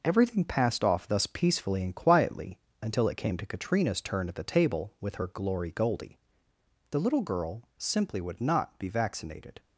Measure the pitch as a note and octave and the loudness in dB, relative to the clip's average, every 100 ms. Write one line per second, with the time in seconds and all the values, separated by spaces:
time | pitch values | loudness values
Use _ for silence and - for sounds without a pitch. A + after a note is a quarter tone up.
0 | E3 G#3 A#3+ G#3 - - B2 - G#2 F2 | 4 4 4 2 0 2 2 4 2 2
1 | - G2+ - - F2+ - - F#2+ F#2 - | 0 0 0 0 0 0 -2 -2 -2 0
2 | - E3+ A#2+ - F#2 - _ _ A#2 B2+ | 6 6 4 -2 -10 -12 _ _ -4 0
3 | A2+ - A2+ F2+ G2 G#2+ - F#3+ D#3 F#2 | 0 0 -4 -4 -6 -8 -2 2 2 0
4 | - G2 F2+ - - E3+ D#3+ D#2+ G2+ _ | -2 -4 -2 -6 0 2 2 0 -6 _
5 | G2+ - F#2 - G2 F#2 E2+ - A2+ G#2 | -8 -4 -6 -4 -4 -2 -4 -2 -2 -2
6 | - - _ _ _ _ _ _ _ C#3+ | -8 -16 _ _ _ _ _ _ _ -2
7 | G3+ C#4+ F#3+ F2+ E2 A2 - _ - A2 | 0 -2 -2 -2 -2 -6 -14 _ -4 -2
8 | G#2 G2 F2 - B2+ E3 D#2 _ F#2+ A2+ | -2 -4 -6 -4 0 0 -2 _ -4 0
9 | A2 - D#2+ D#2 C#2 - _ | -2 -4 -10 -12 -14 -20 _